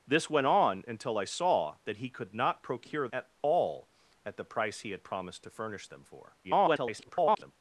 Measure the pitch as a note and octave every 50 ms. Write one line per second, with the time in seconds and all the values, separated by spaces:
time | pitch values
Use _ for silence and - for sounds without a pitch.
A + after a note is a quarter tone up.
0 | _ - C3+ D#3+ - - D3+ D3 C3 C#3 F3 G3+ F3 A2+ F#2+ F#2+ - A#2+ A2+ A2
1 | - C3 A2+ G#2 G2 - - - F3 F3+ D#3+ F#2+ E2 D2 D2+ _ _ G#2 - G2+
2 | B2+ B2 - - A#2+ F#2+ G2+ A2 C3 D#3+ - - - - C3+ A#2+ - - - D3+
3 | C#3 A#2 B2+ B2+ - _ _ _ - D3 D#3 F3 A#2+ E2+ D2 B1+ - _ _ _
4 | _ _ _ _ _ G#2 - - G2+ _ - A#2+ A2 G#2+ G2 - - A2 F#2+ F2+
5 | _ - - F#2+ F2+ F2+ - - - - - - A2 A2 G#2 F#2 - - D2+ C#2
6 | C#2 _ - C2+ - - _ _ _ F#2+ D#3 F#3+ G3+ E3+ D3+ - C3 A#2 G#3 -
7 | - - - - - - A4 - - C#3 _ _